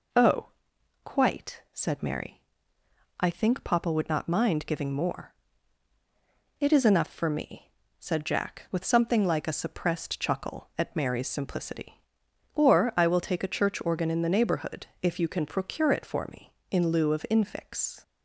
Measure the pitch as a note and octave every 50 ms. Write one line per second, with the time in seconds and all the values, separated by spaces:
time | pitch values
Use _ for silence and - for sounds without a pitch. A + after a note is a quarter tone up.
0 | _ _ _ A#3+ B3 G#3 - - - - _ _ _ _ _ _ _ _ _ _
1 | _ - - C4+ C4+ G3 - - - - - - _ _ _ - - G#3+ G3 -
2 | - - C3+ - - - - _ _ _ _ _ _ _ _ _ _ _ _ _
3 | _ _ _ - - F3 - - - A3 B3+ - _ - - E3+ - F3 D#3+ D#3
4 | D#3 - D#3 C#3+ - - E3+ F#3+ A#3+ A3+ E3 D3+ D3 - D#3+ - C#3 C#3 C#3 C#3
5 | E3 F3 - - D#3+ - _ _ _ _ _ _ _ _ _ _ _ _ _ _
6 | _ _ _ _ _ _ _ _ _ _ _ _ C#4 C#4+ D4+ C#4 B3+ A3 G3+ E3+
7 | D#3 - - - E3+ D#3 D3+ D3 - - - - - _ _ _ _ _ _ _
8 | - - E3+ D#3 D3 - - - - - - - - _ - F3+ - - - A#3+
9 | A#3 - A#3+ A3 G3+ F3+ D#3+ D#3 - - D#3 - - D#3+ _ - - F3+ E3 -
10 | - - - - - - C#3 - - - - - - _ _ - E3 - - E3+
11 | C#3+ B2+ B2+ A#2+ C3 - - - C#3 C3 - - - - - - - - - _
12 | _ _ _ _ _ _ _ _ _ _ _ - D4+ C#4 F#3 E3 G#3+ B3 - F3
13 | E3+ E3+ F3 F3+ F3 - F#3 F3+ - F#3 - - G3+ G3+ - - - E3 E3 D#3
14 | E3 D#3+ E3 E3 E3 E3 F3+ G#3+ A#3+ F#3+ E3 C#3 - - - - - - _ _
15 | - F3 - - E3+ D#3+ - F3+ - - - G3 F#3 - - - D#4 D4 - -
16 | - - - - - - - - - _ _ _ _ _ - F3+ F3 E3 E3 E3
17 | D#3 D3+ D3+ D#3 - - A3 A3+ G#3 - - - - _ - - - - - -
18 | - _ _ _